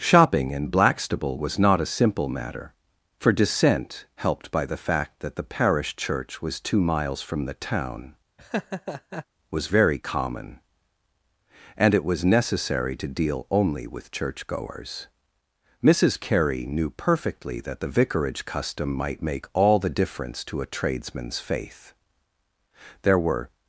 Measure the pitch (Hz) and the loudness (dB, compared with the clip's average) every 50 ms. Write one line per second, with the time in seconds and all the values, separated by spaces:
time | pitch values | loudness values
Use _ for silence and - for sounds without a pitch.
0 | - - - 170 165 160 - 73 65 65 71 69 73 - - 92 98 120 135 - | 2 6 8 8 8 6 4 0 0 0 -2 -4 -4 0 4 4 4 4 2 0
1 | - - - 65 - 69 65 71 76 71 - - 98 101 98 80 78 - - - | -4 -6 -4 -2 -2 -4 -2 -2 -4 -4 2 4 6 6 6 4 2 -4 2 4
2 | 123 110 101 - 73 67 64 67 60 60 - 57 64 - _ _ _ _ _ _ | 4 4 4 0 -4 -2 -4 -6 -6 -8 -10 -10 -12 -12 _ _ _ _ _ _
3 | _ _ _ _ - 127 101 87 104 - - - - 147 104 67 - - - - | _ _ _ _ 2 2 4 4 2 2 2 4 4 4 4 2 -2 -8 -14 -18
4 | - _ _ - - 92 73 - - - - 80 73 67 78 - - - 85 76 | -20 _ _ -2 -2 -2 -2 -2 -6 -4 -2 -2 -2 -2 -6 -6 -2 0 0 0
5 | 73 - _ _ - 73 - - 78 _ - - 123 107 87 73 69 - - - | -2 -4 _ _ -10 -8 -8 -8 -10 _ -4 0 2 2 2 2 0 -4 -8 -8
6 | - - 78 65 65 - - - - 80 - - - - - 104 87 85 82 76 | -6 -4 -4 -4 -6 -8 -12 -8 -6 -6 -6 -6 -4 0 0 2 2 2 0 0
7 | 76 69 69 - - - 82 73 69 65 67 _ - - 127 92 67 64 58 55 | -2 -2 -4 -6 -6 -6 -4 -4 -4 -6 -8 _ -8 -4 -4 -4 -4 -6 -8 -10
8 | 64 71 78 _ _ _ _ _ - - - 208 - _ 196 180 _ - 147 135 | -12 -16 -20 _ _ _ _ _ -14 -6 -6 -6 -6 _ -12 -10 _ -10 -12 -12
9 | _ _ - 170 - _ _ _ _ _ - 80 76 - 92 107 107 85 76 67 | _ _ -14 -14 -14 _ _ _ _ _ -6 -6 -4 0 2 4 4 4 2 -2
10 | - - - 73 65 64 62 55 52 53 55 - _ _ _ _ _ _ _ _ | -6 -6 -4 -4 -4 -4 -6 -8 -10 -14 -16 -20 _ _ _ _ _ _ _ _
11 | _ _ _ _ _ _ _ _ _ _ _ - - - - - 104 107 98 95 | _ _ _ _ _ _ _ _ _ _ _ -20 -20 -20 -2 2 4 4 4 4
12 | 73 85 90 71 87 90 110 117 120 - - - - - 71 65 64 65 65 - | 2 0 -2 2 4 4 4 4 4 0 -4 -4 -2 -2 -2 -2 -2 -4 -4 -6
13 | - 73 65 - 80 76 71 64 - _ - 104 101 85 73 65 60 58 - 60 | -8 -6 -2 -2 -2 -2 -2 -4 -4 _ 2 2 2 2 0 -4 -8 -10 -12 -12
14 | - - - - 80 69 67 - - - - - - - - - - - - - | -14 -12 -8 -6 -6 -6 -6 -10 -10 -8 -8 -8 -8 -10 -10 -12 -12 -12 -14 -14
15 | - _ _ _ _ _ _ _ _ _ _ _ _ _ _ _ - 135 170 - | -16 _ _ _ _ _ _ _ _ _ _ _ _ _ _ _ 6 6 6 6
16 | 190 131 - - - - 117 90 78 73 67 64 62 65 73 80 80 76 - - | 4 2 2 -2 -2 0 2 2 4 2 0 -2 -4 -4 -2 0 -2 -2 -4 -4
17 | - - 170 156 - 101 - _ - 69 62 60 - 69 65 - - 73 71 120 | 0 0 0 0 0 -6 -6 _ -8 -8 -8 -6 -6 -8 -6 -6 -6 0 2 2
18 | 131 - - 82 73 67 60 - - - - 76 69 - - - 76 69 69 65 | 2 2 2 -2 -2 -2 -4 -6 -10 -6 -6 -6 -6 -6 -6 -4 -4 -2 -2 -2
19 | 69 73 65 - 78 78 73 69 - - _ 90 98 104 107 101 98 90 71 - | -2 -4 -4 -4 -4 -4 -4 -4 -8 -4 _ 4 4 6 4 4 2 0 0 0
20 | 95 - - - 67 64 - - - - - 71 67 - - - - 76 65 60 | 0 0 -2 -8 -8 -8 -8 -10 -10 -6 -6 -6 -6 -6 -6 -4 -2 -2 -2 -2
21 | 58 - - 67 62 60 - - - - - 60 52 - - - - - _ _ | -6 -8 -8 -8 -8 -8 -10 -10 -4 -4 -4 -4 -4 -10 -16 -20 -20 -20 _ _
22 | _ _ _ _ _ _ _ _ _ _ _ _ _ _ _ _ - - - _ | _ _ _ _ _ _ _ _ _ _ _ _ _ _ _ _ -20 -20 -20 _
23 | - 98 95 90 82 82 69 58 62 - _ _ _ | 4 4 4 4 4 0 -2 -2 -4 -10 _ _ _